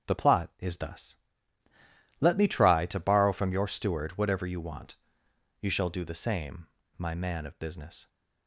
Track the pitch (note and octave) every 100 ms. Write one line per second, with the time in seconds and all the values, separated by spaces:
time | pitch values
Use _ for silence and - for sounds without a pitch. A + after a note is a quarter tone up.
0 | - F#2 D3 A2 E2 _ F#2 E2+ D#2 -
1 | - - _ _ _ _ _ _ _ _
2 | _ _ D#3+ F3 G#3 - G2+ E2 F2 F#2
3 | G2 G2+ G2+ F#2+ F#2+ F#2 G#2+ - G#2 D#2+
4 | D#2 F#2 G#2 F#2+ F2+ F2+ E2 D#2 - -
5 | _ _ _ _ _ _ G2+ - F2+ F2+
6 | E2 E2 A#2+ F#2+ D2 E2+ E2 _ _ -
7 | F2 E2+ F2+ E2 D2+ - D#2+ D#2+ D2 -
8 | - _ _ _